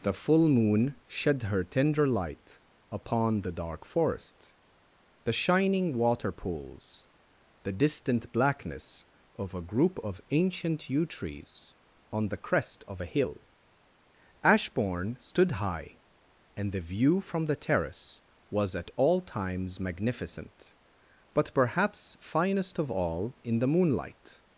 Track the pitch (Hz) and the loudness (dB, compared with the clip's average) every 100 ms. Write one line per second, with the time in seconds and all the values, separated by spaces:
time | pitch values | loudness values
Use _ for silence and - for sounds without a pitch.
0 | 101 95 - 160 165 127 107 107 131 - | -2 -2 4 6 6 6 6 4 2 -2
1 | _ - 147 139 104 101 90 - 151 151 | _ -2 0 2 0 -2 0 2 2 2
2 | 143 110 82 73 - - _ _ _ 104 | 2 2 -2 -6 -18 -20 _ _ _ -10
3 | - 117 113 110 95 87 82 82 - 165 | -2 0 2 2 -2 -6 -6 -8 -4 0
4 | 151 - - - - _ _ _ _ _ | 0 0 -10 -18 -20 _ _ _ _ _
5 | _ _ - 113 - 185 196 190 180 120 | _ _ -2 0 4 4 4 2 0 2
6 | 120 120 98 - 95 80 67 65 - - | 2 2 -2 -4 -6 -6 -8 -12 -12 -14
7 | - _ _ _ _ _ - 98 147 - | -18 _ _ _ _ _ -8 0 2 2
8 | - 120 - 113 135 139 85 69 - - | 0 0 0 2 2 2 -6 -6 -6 -8
9 | - _ _ - 98 92 85 107 180 - | -10 _ _ -10 -6 -6 -4 2 2 0
10 | 107 92 _ 147 185 - 165 156 - 135 | -6 -8 _ 0 0 -2 -4 -4 -2 -2
11 | 165 - 82 73 - - - _ _ _ | -2 -4 -8 -8 -12 -12 -14 _ _ _
12 | _ 107 107 98 - 170 - - - 92 | _ -4 -2 -4 0 0 0 -8 -10 -10
13 | 87 147 123 - _ _ _ _ _ _ | -2 0 0 -4 _ _ _ _ _ _
14 | _ _ _ _ 160 214 - 139 101 87 | _ _ _ _ 4 4 2 -2 0 0
15 | 95 123 - - 185 107 101 82 - - | -4 -6 -4 2 2 2 -2 -4 -10 -18
16 | _ _ _ _ _ - 101 95 82 98 | _ _ _ _ _ -6 -4 -4 -4 2
17 | 135 185 - 165 156 143 - 131 71 - | 4 2 -2 -4 -2 -4 0 0 0 -6
18 | - - _ _ _ 104 101 90 82 - | -8 -10 _ _ _ -2 0 -2 -6 0
19 | 139 180 180 113 92 92 92 92 92 87 | 2 2 -2 -6 -4 -4 -4 -4 -6 -2
20 | 113 120 87 - 73 _ - _ _ _ | -4 -4 -6 -8 -10 _ -20 _ _ _
21 | _ _ _ - 151 - 123 170 202 - | _ _ _ -2 2 2 2 2 0 -2
22 | - - - 156 185 196 190 - 143 98 | -8 -8 -4 0 2 0 -2 -4 -2 0
23 | 87 82 110 - 120 117 127 165 180 104 | 0 0 -4 -6 -2 0 2 4 4 2
24 | - - - - _ | -4 -14 -20 -20 _